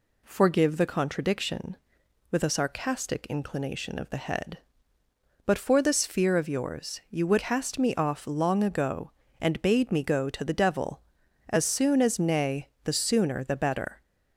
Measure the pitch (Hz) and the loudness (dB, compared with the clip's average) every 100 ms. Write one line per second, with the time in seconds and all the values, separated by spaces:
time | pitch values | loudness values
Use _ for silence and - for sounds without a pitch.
0 | _ _ _ - 190 165 156 156 170 - | _ _ _ 2 4 6 2 2 0 0
1 | 147 - 147 196 - 165 - 185 _ _ | -2 -2 -2 -2 -4 -6 -8 -14 _ _
2 | _ _ _ 170 156 - 143 - - 262 | _ _ _ -2 0 0 -2 -4 -6 -4
3 | - - - 147 - 139 139 139 - - | -4 -6 -4 -6 -4 -6 -6 -6 -8 -8
4 | - 135 - - - - _ _ _ _ | -6 -8 -4 -6 -6 -14 _ _ _ _
5 | _ _ _ _ - 202 - 269 285 294 | _ _ _ _ 0 0 4 4 4 0
6 | - - 185 180 160 139 127 - - - | -2 2 4 2 0 -4 -4 -8 -12 -14
7 | _ 165 170 208 - 247 - - 254 - | _ -4 2 2 2 -4 -2 0 0 2
8 | 151 147 - 147 170 190 208 175 135 - | 0 -2 -4 0 2 2 0 0 -2 -2
9 | - _ _ _ 160 156 185 240 254 160 | -8 _ _ _ -2 0 2 2 2 0
10 | 139 143 135 - 135 - 190 143 - - | 2 0 0 -4 -4 2 2 2 -6 -8
11 | _ _ _ _ - 165 160 - 269 277 | _ _ _ _ 0 0 2 2 4 4
12 | 240 - 170 156 143 135 - _ - 147 | 4 2 2 2 0 -4 -8 _ -4 -2
13 | - 233 170 127 131 139 147 135 - - | 2 2 2 0 -4 0 0 -2 -6 -10
14 | _ _ _ | _ _ _